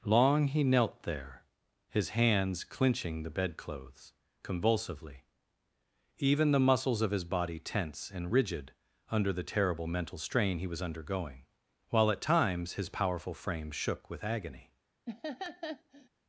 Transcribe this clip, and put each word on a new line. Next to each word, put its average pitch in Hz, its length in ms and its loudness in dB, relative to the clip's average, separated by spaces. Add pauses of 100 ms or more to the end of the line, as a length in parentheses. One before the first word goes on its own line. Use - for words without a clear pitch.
Long 135 420 6
he 143 160 0
knelt 127 400 2
there, 69 400 -6 (440)
his 101 220 0
hands 98 540 2
clinching 87 580 0
the 80 80 -6
bedclothes 78 840 -6 (280)
convulsively, 85 840 -2 (920)
even 143 340 4
the 143 80 6
muscles 127 440 4
of 101 80 2
his 98 120 0
body 85 360 -2
tense 80 500 -4
and 90 240 -4
rigid 90 400 0 (400)
under 101 220 2
the 87 100 -2
terrible 87 420 0
mental 85 300 -2
strain 95 420 0
he 87 80 -4
was 85 160 -4
undergoing, 82 600 -6 (460)
while 110 200 4
at 101 120 -2
times 98 520 0
his 92 140 -4
powerful 90 460 -2
frame 80 360 -4
shook - 400 -4
with 82 140 -8
agony. 101 480 -6 (1600)